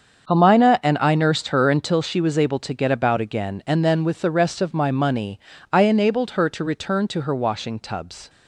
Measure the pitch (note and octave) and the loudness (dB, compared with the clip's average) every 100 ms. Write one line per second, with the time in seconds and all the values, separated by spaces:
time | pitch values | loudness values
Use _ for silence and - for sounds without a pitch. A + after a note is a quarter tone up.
0 | _ _ - E3+ F3+ A3 B3 B3 D3 D3+ | _ _ -2 4 6 6 6 4 2 2
1 | D3 D#3 D#3 D#3 - C#3 C3+ D3 - E3 | 2 2 2 0 -2 2 2 2 0 -2
2 | - F#3 E3 D3+ D3 C3+ - C3 C3+ B2+ | 0 -2 0 0 0 -2 -6 -4 -2 0
3 | B2 A#2 A2 A2 G2 G2 - D#3+ D#3+ D#3+ | 0 0 -2 -4 -6 -8 -4 0 0 0
4 | D#3+ E3 F3 E3 E3+ - F3+ D#3+ C#3+ C3 | -2 -2 -2 0 -2 -2 -4 -2 -2 0
5 | C#3+ B2 G#2 G2+ - - - F3+ G#3+ A3 | -2 -2 -6 -10 -18 -20 -2 2 4 4
6 | G#3 A3+ B3 - D#3+ - D#3+ D3+ - G3 | 2 0 -4 -2 -2 -2 -6 -6 -4 -4
7 | G2+ E3+ C#3+ C3 A#2+ G#2 - A2 - G2 | -2 -4 -4 -2 -2 -4 -8 -10 -8 -10
8 | F2 - - _ | -10 -18 -20 _